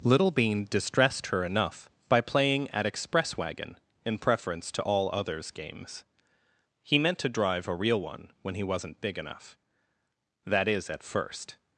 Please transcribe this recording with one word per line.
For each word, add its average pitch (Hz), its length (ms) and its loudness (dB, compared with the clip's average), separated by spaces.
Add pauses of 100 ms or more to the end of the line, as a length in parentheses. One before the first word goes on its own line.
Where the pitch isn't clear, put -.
Little 151 280 6
Bean 107 380 2
distressed - 580 2
her 92 160 0
enough 92 460 -2 (200)
by 120 120 8
playing 139 500 2
at 104 140 0
express - 520 -2
wagon - 400 -6 (280)
in 110 120 0
preference 92 560 0
to - 80 -2
all 98 320 0
others 90 380 -4
games. - 540 -12 (800)
He 147 160 2
meant 170 200 2
to 139 100 -2
drive 95 380 0
a 90 80 -4
real 104 260 2
one 85 300 -10 (120)
when 95 120 -6
he 101 80 -4
wasn't 92 380 -4
big 98 180 -6
enough - 380 -14 (920)
that 98 200 2
is, 101 200 0
at 78 140 -6
first. - 540 -6 (220)